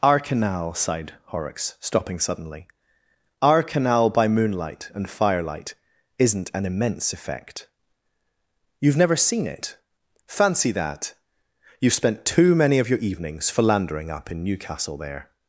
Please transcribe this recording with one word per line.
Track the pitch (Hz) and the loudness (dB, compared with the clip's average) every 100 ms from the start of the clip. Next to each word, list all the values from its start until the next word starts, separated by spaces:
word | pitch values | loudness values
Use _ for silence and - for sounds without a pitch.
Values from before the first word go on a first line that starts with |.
"Our | 139 143 | 4 2
canal," | - 123 107 92 85 | 0 0 0 -2 -4
sighed | 85 - 82 78 - | -4 -4 -4 -8 -16
Horrocks, | _ 87 73 - - - | _ -8 -8 -8 -8 -8
stopping | - 110 - 90 | -4 -2 -2 -6
suddenly. | - 87 80 76 - _ _ _ _ _ _ _ | -4 -4 -8 -14 -18 _ _ _ _ _ _ _
"Our | 139 160 | 4 4
canal | - 147 127 120 113 | 2 -2 2 4 4
by | 110 110 | 4 2
moonlight | 110 110 92 80 - - | 2 0 -2 -8 -10 -12
and | 101 95 | -8 -8
firelight | - 104 90 82 76 - - _ _ _ - | 0 0 0 -4 -8 -12 -18 _ _ _ 0
isn't | 127 104 90 | 0 0 -4
an | 95 95 | -4 -4
immense | 92 117 92 - | -2 -2 -2 -6
effect. | - - 65 - - - _ _ _ _ _ _ _ _ _ _ _ | -6 -10 -10 -12 -18 -18 _ _ _ _ _ _ _ _ _ _ _
You've | 143 143 | 2 4
never | 175 165 | 2 4
seen | - 233 113 | 2 0 -4
it? | - - - _ _ _ _ _ | -6 -12 -14 _ _ _ _ _
Fancy | - 202 175 131 | 2 4 4 0
that! | 95 76 71 - _ _ _ _ _ _ _ | 0 -4 -6 -12 _ _ _ _ _ _ _
You've | 127 | 2
spent | - 120 110 | 4 0 0
too | - - 180 170 | 0 4 6 6
many | 147 135 | 4 4
of | 120 | 2
your | 127 | 0
evenings | 110 85 80 76 - | -2 -4 -8 -4 -2
philandering | - 110 104 87 78 80 | 2 4 4 0 -6 -6
up | 78 - | -10 -8
in | 85 | -6
Newcastle | 92 95 - 80 - 73 | -4 -4 -6 -8 -6 -8
there. | 76 69 - _ | -10 -10 -14 _